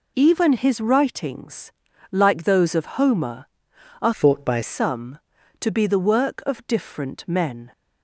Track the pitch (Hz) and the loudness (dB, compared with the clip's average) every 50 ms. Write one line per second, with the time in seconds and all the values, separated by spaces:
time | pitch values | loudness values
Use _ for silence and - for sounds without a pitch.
0 | _ _ _ 247 277 311 349 - 349 311 269 - - 269 240 - 220 220 254 277 | _ _ _ 4 4 4 4 4 4 2 2 4 2 0 0 0 0 2 2 2
1 | 294 254 _ - 170 147 - - - 151 - - - - _ _ _ _ _ _ | 2 0 _ -6 -8 -6 -8 -8 -14 -16 -18 -20 -20 -20 _ _ _ _ _ _
2 | - _ - 190 202 196 190 165 165 208 196 185 175 165 - 165 151 - - - | -16 _ 0 4 4 4 4 2 0 2 2 2 2 2 0 -2 -4 -4 -2 0
3 | 277 277 240 180 143 120 117 120 147 _ _ _ _ _ _ _ - - - - | 0 2 2 0 -2 -4 -8 -12 -16 _ _ _ _ _ _ _ -20 -20 -12 -4
4 | - 226 220 - - 143 139 - - 135 120 117 113 - - - 233 170 131 117 | -2 -2 0 4 2 2 2 2 -2 -2 -2 -2 -4 -6 -6 -4 -4 -4 -2 -6
5 | 117 123 139 - _ _ _ _ _ _ _ _ - 220 180 220 214 190 202 190 | -8 -12 -14 -16 _ _ _ _ _ _ _ _ -6 -4 0 0 0 0 0 0
6 | 180 202 214 233 269 269 - - - - 254 - - - 240 196 - - - - | 2 2 2 2 0 -2 -6 -6 -6 -6 -6 -6 -4 -4 -4 -4 -4 -8 -10 -8
7 | 143 131 147 - - - 170 185 170 143 120 120 120 120 _ _ _ _ _ _ | -8 -8 -8 -12 -8 -4 -2 -2 -2 -2 -6 -10 -16 -18 _ _ _ _ _ _